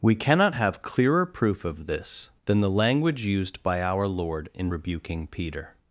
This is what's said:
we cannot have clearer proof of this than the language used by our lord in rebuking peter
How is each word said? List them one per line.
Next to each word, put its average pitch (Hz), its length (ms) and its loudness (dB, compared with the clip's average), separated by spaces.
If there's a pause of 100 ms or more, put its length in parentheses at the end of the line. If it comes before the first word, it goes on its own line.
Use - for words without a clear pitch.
we 110 120 6
cannot 160 400 4
have 107 280 0
clearer 151 440 2
proof 104 400 0
of 78 200 -6
this - 440 -6 (160)
than 104 160 4
the 101 80 2
language 123 560 2
used 98 360 -2
by 90 200 0
our 95 260 0
lord 82 460 -4
in 90 180 -4
rebuking 82 560 -6
peter 78 500 -8 (160)